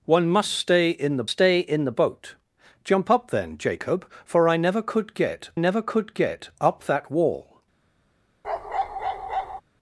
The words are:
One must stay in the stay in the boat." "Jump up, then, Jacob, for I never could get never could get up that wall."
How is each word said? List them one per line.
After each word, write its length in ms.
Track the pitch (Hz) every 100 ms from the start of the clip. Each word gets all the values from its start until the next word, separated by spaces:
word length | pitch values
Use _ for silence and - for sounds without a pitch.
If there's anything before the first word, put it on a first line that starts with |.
One 220 | - 165 170
must 260 | 196 202
stay 360 | - - 175 170
in 280 | 165 143 139
the 120 |
stay 340 | 107 - 185 180
in 260 | 170 151
the 120 | 139 113
boat." 400 | 156 - - - _ _ - _
"Jump 260 | - 190 185
up, 200 | 240 -
then, 260 | 110 82 78
Jacob, 500 | 120 90 - 180 - - -
for 240 | 175 165
I 80 | 165
never 240 | 170 214
could 320 | 220 226 220
get 340 | - 165 - - -
never 240 | 170 214
could 320 | 220 226 214
get 340 | - 151 82 - _
up 240 | 151 -
that 260 | - 143 -
wall." 500 | 143 156 71 - _ _ _ _ _ _ _ _ _ - 339 403 466 - 392 571 762 762 784 - 762 _ _